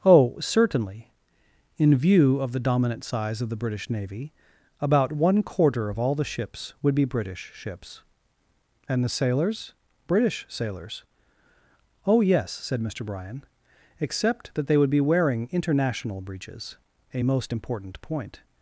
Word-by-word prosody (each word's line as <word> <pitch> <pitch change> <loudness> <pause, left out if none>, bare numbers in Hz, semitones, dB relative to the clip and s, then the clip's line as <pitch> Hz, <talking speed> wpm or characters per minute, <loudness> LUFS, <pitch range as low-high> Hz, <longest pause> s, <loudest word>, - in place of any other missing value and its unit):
"Oh, 155 -10 +8
certainly. 115 - +1 0.7
In 150 -2 +6
view 140 -2 +5
of 135 -3 -3
the 130 - -1
dominant 125 -2 0
size 110 -2 -4
of 120 -2 -4
the 115 - -4
British 105 -3 -5
Navy 110 +5 -7 0.5
about 145 -1 +3
one 180 +7 +3
quarter 135 - +1
of 105 +2 -7
all 130 +4 +1
the 150 0 -1
ships - - -7
would 140 -1 +2
be 145 -1 +4
British 110 -8 -6
ships." - - -12 0.9
"And 125 -2 +1
the 120 - -2
sailors 145 - -1 0.3
British 210 +5 +1
sailors?" 100 -7 -7 1.0
"Oh, 220 +3 +6
yes," 190 -6 +3
said 130 -4 -4
Mister 110 +1 -6
Bryan, 105 +5 -9 0.6
"except 230 +2 -2
that 150 - -2
they 150 - +3
would 145 -1 +5
be 145 +1 +3
wearing 140 -6 +2
international 135 - -1
breeches 95 0 -12 0.4
a 125 - -3
most 125 -1 0
important 110 -5 -7
point." 155 -3 -8
130 Hz, 145 wpm, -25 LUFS, 115-150 Hz, 1.0 s, Oh